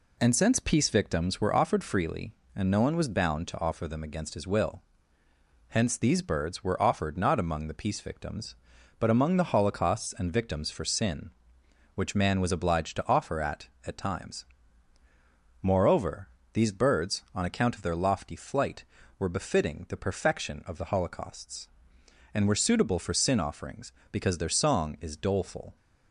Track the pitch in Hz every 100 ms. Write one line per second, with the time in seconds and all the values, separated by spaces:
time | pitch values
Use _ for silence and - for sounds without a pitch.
0 | _ _ 120 120 202 262 - 156 - 107
1 | - 87 87 - 104 - 156 208 - 101
2 | 82 82 107 - _ - 95 101 127 165
3 | 147 98 85 76 - - 82 - 82 78
4 | 78 78 80 82 82 107 90 - _ _
5 | _ _ _ _ _ _ _ 113 120 -
6 | 117 185 - 76 76 - 92 - 110 -
7 | 78 85 113 151 85 78 78 76 104 -
8 | - - - - - - _ - - _
9 | 113 117 143 185 175 113 101 - 87 110
10 | - - 90 90 - 76 76 - 80 -
11 | 107 71 - _ _ _ _ _ _ -
12 | 92 104 98 95 90 87 87 82 80 -
13 | - 135 - 80 76 76 - _ - -
14 | 98 90 - - - _ _ _ _ _
15 | _ _ _ _ _ _ 95 95 110 180
16 | 87 69 - _ _ 104 113 98 127 95
17 | 90 - _ 101 90 - 123 - 90 85
18 | 95 98 - 82 - 135 117 - - -
19 | - _ 92 95 - 190 92 73 90 92
20 | 98 - 156 156 - 76 - 85 87 98
21 | 85 - - - - - - _ - -
22 | - _ - 107 101 104 - 233 113 87
23 | - - - 123 73 - 71 - - _
24 | _ 104 101 82 82 - 151 113 76 -
25 | 82 76 98 98 - - - - _ _
26 | _